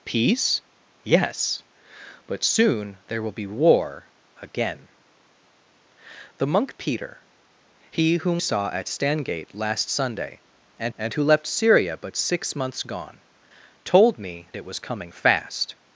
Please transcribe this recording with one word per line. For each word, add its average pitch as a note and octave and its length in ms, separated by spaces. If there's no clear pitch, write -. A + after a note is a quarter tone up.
"Peace? - 600
Yes; - 580
but - 180
soon G#2+ 600
there A2+ 160
will A2 100
be G2+ 140
war G2 640
again. F2 480
The C3+ 80
monk G3+ 320
Peter, - 440
he D#3+ 260
whom E3+ 220
saw G2+ 340
at F#2+ 180
Stangate C#3 680
last G#2+ 340
Sunday, A2+ 520
and A#2 180
and A2 180
who D3+ 100
left D3+ 240
Syria A2+ 500
but F#2+ 180
six - 380
months C3 300
gone, - 400
told G#3+ 320
me F2 400
it G2 80
was F#2 140
coming F#2 340
fast. - 640